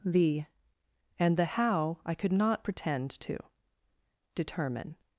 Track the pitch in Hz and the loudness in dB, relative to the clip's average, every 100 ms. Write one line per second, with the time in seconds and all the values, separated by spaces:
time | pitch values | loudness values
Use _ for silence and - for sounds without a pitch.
0 | 185 175 160 151 151 _ _ _ _ _ | 4 4 4 2 -6 _ _ _ _ _
1 | _ - 170 170 170 - 240 180 156 165 | _ 0 2 4 2 0 2 2 0 -4
2 | - 165 196 190 214 220 - - - 139 | -8 -4 0 2 2 0 -4 -6 -4 -4
3 | 135 - - - - _ _ _ _ _ | -4 -8 -8 -8 -10 _ _ _ _ _
4 | _ _ _ - 160 - 139 120 - 156 | _ _ _ -6 -6 -4 -4 -4 -8 -16
5 | _ | _